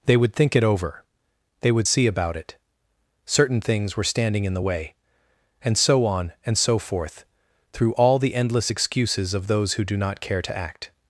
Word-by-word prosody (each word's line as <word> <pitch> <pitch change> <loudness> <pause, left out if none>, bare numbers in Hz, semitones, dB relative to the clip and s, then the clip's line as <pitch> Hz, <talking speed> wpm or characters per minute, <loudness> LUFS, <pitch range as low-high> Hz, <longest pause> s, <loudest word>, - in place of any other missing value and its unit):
They 125 -3 +6
would 120 -3 +2
think 150 -1 +2
it - - +5
over. 100 -8 -1 0.6
They 120 - +3
would 115 -3 +2
see 125 +5 +4
about 85 -6 -2
it. 80 - -13 0.7
Certain 130 -6 +2
things 105 -3 -2
were 105 - -1
standing 105 -2 0
in 95 - -3
the 90 - -3
way. 90 -4 -4 0.7
And 110 -2 0
so 130 +2 +5
on, 90 -5 -3
and 115 -2 -1
so 115 +1 +3
forth, - - -7 0.5
through 115 -1 0
all 125 +2 +5
the 135 -2 -1
endless 120 -2 0
excuses 105 -4 -1
of 100 -1 -5
those 105 -3 +1
who 110 - -2
do 100 +1 -4
not 100 0 -3
care - - -4
to - - -7
act. - - -9
110 Hz, 195 wpm, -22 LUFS, 95-120 Hz, 0.7 s, They